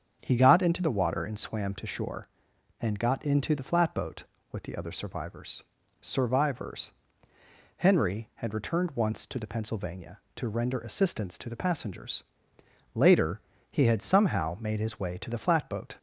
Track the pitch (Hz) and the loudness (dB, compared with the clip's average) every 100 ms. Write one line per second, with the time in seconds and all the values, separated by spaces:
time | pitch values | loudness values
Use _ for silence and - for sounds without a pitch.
0 | _ _ - 120 131 175 180 170 175 104 | _ _ -2 6 8 8 6 2 0 2
1 | 85 - - 107 - 110 98 98 107 - | 0 0 -4 -4 -4 -2 -2 -4 -8 -6
2 | 104 - - _ _ _ _ _ 113 101 | -6 -6 -12 _ _ _ _ _ -4 0
3 | 117 135 147 143 - 147 135 170 165 - | 0 0 0 0 2 -2 0 0 2 0
4 | 85 - - _ _ 107 - - 87 - | -6 -8 -18 _ _ -10 -6 -6 -6 -6
5 | 98 82 82 78 - - _ _ _ _ | -6 -6 -8 -10 -10 -10 _ _ _ _
6 | - - 123 127 147 131 - - - _ | -2 0 2 2 2 -2 -8 -8 -10 _
7 | _ _ _ _ - - _ _ 185 185 | _ _ _ _ -20 -20 _ _ 4 4
8 | 95 101 110 _ 117 107 - 170 180 131 | 2 -2 -8 _ -4 -4 -2 -2 0 0
9 | 107 - - 123 117 120 107 107 90 92 | 0 0 -6 -8 -4 -6 -4 -4 -4 -8
10 | - - _ - 120 110 123 127 113 - | -12 -16 _ -8 -4 -2 -2 -2 -4 0
11 | 190 - 95 - 120 113 180 170 104 80 | 0 0 -4 -6 -8 -4 -2 -2 -4 -8
12 | 58 - - _ _ - _ _ _ 110 | -8 -8 -8 _ _ -20 _ _ _ 4
13 | 151 190 80 101 _ _ _ - 120 110 | 6 6 4 -2 _ _ _ 2 4 4
14 | - 196 196 104 80 95 110 107 110 - | 4 4 4 0 -2 -4 -4 -2 -4 -2
15 | 92 90 - 113 - 165 - 98 - - | -4 -4 -6 -4 2 0 0 -8 -8 -16